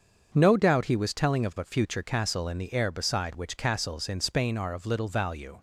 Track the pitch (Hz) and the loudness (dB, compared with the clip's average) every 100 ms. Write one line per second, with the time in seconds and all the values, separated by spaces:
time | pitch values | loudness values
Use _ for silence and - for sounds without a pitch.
0 | _ _ _ 147 175 220 185 139 120 117 | _ _ _ 6 6 8 6 4 2 0
1 | 104 - 147 139 107 90 85 - 110 98 | 0 0 0 2 0 -4 -4 0 0 -2
2 | - 123 107 95 85 87 92 123 107 90 | -2 -2 -2 -2 -2 -4 -2 -2 -2 -2
3 | - 104 85 87 87 - 123 110 - 80 | -2 -2 -4 -6 -8 -4 -2 -2 -4 -6
4 | - 92 - 135 123 113 92 87 107 113 | -6 -4 -2 0 0 -2 -4 -6 -2 -2
5 | 110 107 92 80 67 - | 0 -2 -2 -4 -12 -14